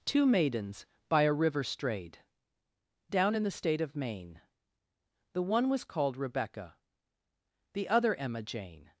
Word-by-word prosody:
Two 285 0 +4
maidens 125 - +2 0.2
by 155 -2 +5
a 150 0 +5
river 150 -2 +1
strayed 105 - -4 0.9
Down 195 +3 +3
in 215 - +1
the 205 - 0
state 160 -3 -1
of 155 -2 -3
Maine. 95 - -7 0.9
The 180 - 0
one 230 +7 +2
was 270 -1 0
called 140 -6 -2
Rebecca, 135 -2 -5 1.0
The 200 -1 -3
other 230 -1 +4
Emma 120 -6 -5
Jane. 95 -9 -10
150 Hz, 140 wpm, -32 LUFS, -, 1.0 s, by